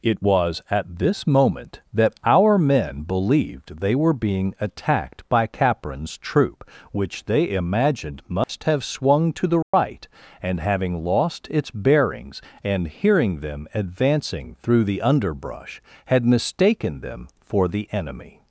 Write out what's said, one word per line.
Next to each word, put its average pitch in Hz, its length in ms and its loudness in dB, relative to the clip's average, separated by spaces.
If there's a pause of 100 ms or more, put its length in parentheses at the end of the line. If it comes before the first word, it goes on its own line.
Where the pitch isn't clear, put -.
It 110 180 0
was 90 500 2
at 92 260 -4
this 135 300 0
moment 131 540 0 (120)
that 110 220 2 (100)
our 202 320 6
men 113 460 0
believed 95 800 -2
they 98 120 0
were 156 200 2
being 98 460 -2
attacked - 720 -4
by 117 160 2
Capron's 78 720 -4
troop, - 500 -2 (240)
which - 340 -4
they 143 260 0
imagined 95 760 -2
must - 360 -4
have 151 200 0
swung 147 500 2
to - 140 -2
the 165 120 2
right, 156 480 -2 (340)
and 92 180 -2
having 90 440 -2
lost 110 480 -2
its 156 180 -2
bearings 117 720 0 (220)
and 95 240 0
hearing 120 540 0
them 73 340 -8
advancing 104 880 -2
through 117 220 4
the 98 180 -2
underbrush, 98 800 -2 (260)
had 127 180 2
mistaken 120 760 2
them 60 260 -12 (200)
for 95 200 2
the 101 240 -2
enemy. 73 480 -6 (100)